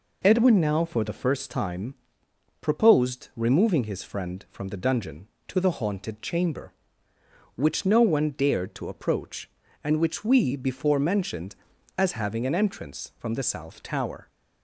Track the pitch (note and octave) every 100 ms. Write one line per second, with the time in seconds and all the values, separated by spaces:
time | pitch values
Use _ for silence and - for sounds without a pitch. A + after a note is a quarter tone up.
0 | _ _ G3 A3 B3 G#3 D3+ D3+ E3+ A#2
1 | G#2+ G#2 B2+ C3+ - C#3+ F#2+ F2 A2+ -
2 | _ _ _ _ _ _ - D3+ A3 E3
3 | B2+ B2 - - A#2 C#3+ A3 E3 G#2+ F#2+
4 | - G2+ F2+ F#2+ - - F#2+ F#2+ A#2+ B2+
5 | F#2 D2+ G2 _ - F#3 F3+ - G#2+ G2
6 | - G#2+ - E3+ F3+ C3+ - _ _ _
7 | _ _ _ _ _ - D3+ - F#3+ A3
8 | A3+ D3 D#3 C3+ C#3 A#2+ F#2+ - F2 -
9 | - A#2 C#2+ - - _ _ _ D3+ D#3
10 | D#3+ - A3 C4 C#3+ C3+ C3 B2 D3+ C#3+
11 | D3 G3+ - E2 F#2 - _ _ _ -
12 | F#3 A2+ G#2 A2+ B2+ E3 G#3 - D2+ -
13 | - _ A#2 A2+ B2+ F2+ D#2+ - - D3
14 | A2+ C#2 - _ _ _